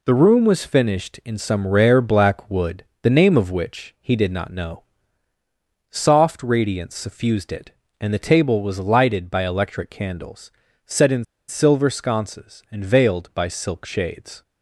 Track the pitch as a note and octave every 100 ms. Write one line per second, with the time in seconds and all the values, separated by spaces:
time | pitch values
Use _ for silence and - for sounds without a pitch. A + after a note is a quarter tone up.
0 | - B2 F#3 A#3+ A3+ F#3 - C#3 A#2 F#2+
1 | - - - G#2+ - G#2 F#2+ G2+ A2+ B2+
2 | A#2 G#2 G2+ G2 - F#2+ E2+ F#2 _ _
3 | A#2+ C#3 G3 D3 F#2 F2+ - - - _
4 | - A#2 G2 F#2 - F2+ E2+ - _ _
5 | _ _ _ _ _ _ _ _ _ -
6 | - D3+ D#3+ - A#2+ A#2 G#2 F#2 E2+ -
7 | G2+ - A#2 G#2+ - - - _ _ _
8 | G#2 G#2 - D#3+ C#3+ G#2+ G2+ F#2+ F#2+ A#2
9 | C3 G2+ F2 F#2+ F#2 F#2 G2+ - F2+ -
10 | G2 F2+ - - - _ _ _ _ -
11 | C#3+ C3 A2+ _ - - D3+ C#3 C#3 -
12 | C3 A2 G#2 - - - _ G#2 F#2+ B2+
13 | A#2+ F2+ - - F2 - - E2+ - -
14 | E2+ - - - _ _